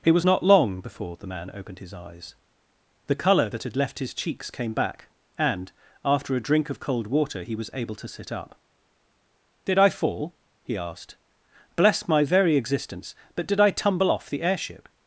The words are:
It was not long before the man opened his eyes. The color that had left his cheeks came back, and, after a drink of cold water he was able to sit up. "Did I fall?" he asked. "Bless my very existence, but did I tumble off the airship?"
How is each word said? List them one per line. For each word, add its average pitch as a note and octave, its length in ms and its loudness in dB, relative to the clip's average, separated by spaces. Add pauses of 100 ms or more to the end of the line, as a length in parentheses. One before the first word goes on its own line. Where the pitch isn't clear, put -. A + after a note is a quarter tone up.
It E3 80 6
was E3+ 160 4
not F#3 200 4
long C#3 340 6
before F#2 380 -8
the - 100 -12
man F#2 260 -8
opened G2 260 -12
his F#2 140 -12
eyes. F2 420 -14 (720)
The C#3+ 100 0
color E3 320 4
that A2+ 160 -6
had A2+ 120 -6
left C3+ 240 -2
his B2+ 140 -6
cheeks - 360 -6
came A#2 240 -6
back, - 340 -4 (300)
and, G2+ 340 -2 (340)
after C#3 300 0
a B2 60 0
drink D3+ 280 2
of C3+ 100 -6
cold A#2+ 280 -2
water A#2+ 360 0
he G#2+ 120 -4
was A2 180 -8
able A2 220 -4
to - 120 -12
sit - 240 -12
up. - 280 -8 (1040)
"Did F#3+ 140 2
I G3 100 8
fall?" A#2+ 460 -4 (260)
he A2 160 -4
asked. F2 380 -10 (600)
"Bless F#3 320 2
my D3+ 160 4
very E3+ 320 4
existence, B2 600 -4 (180)
but E3+ 140 -6
did G3+ 120 0
I G#3 120 6
tumble F#3 400 2
off - 180 -2
the C#3+ 140 -4
airship?" - 440 -4 (180)